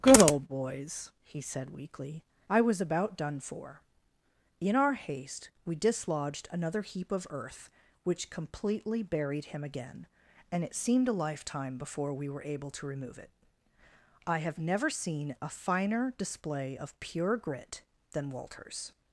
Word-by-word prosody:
"Good 265 - +15
old 140 -1 +1
boys," 135 +3 -5
he 150 - -9
said 130 -1 -5
weakly; 145 +2 -10 0.3
"I 215 +4 +8
was 230 -4 +5
about 185 +3 +1
done 145 -4 -3
for." 135 - -10 0.8
In 195 +6 +3
our 280 +1 +7
haste 140 - -7
we 170 - -3
dislodged 155 -7 +1
another 175 +4 -1
heap 190 -1 -7
of 195 -2 -1
earth - - -9 0.3
which 180 -1 -1
completely 215 +6 -2
buried 150 -5 -2
him 150 -1 -5
again, 140 -3 -9 0.4
and 175 -1 +1
it 155 - -6
seemed 255 +1 +4
a 245 - +4
lifetime 145 - -3
before 145 0 -3
we 140 +1 -5
were 140 0 -6
able 145 -1 -6
to 145 - -7
remove 135 -2 -8
it. - - -17 1.0
I 165 -1 +2
have 160 -1 -3
never 185 - +2
seen 145 - -3
a 150 - -6
finer 210 +10 +1
display 140 -8 -4
of 145 +2 -10
pure 175 +7 +1
grit 155 - -6 0.3
than 140 -2 -3
Walter's. 125 -2 -8
155 Hz, 155 wpm, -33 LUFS, 140-195 Hz, 1.0 s, Good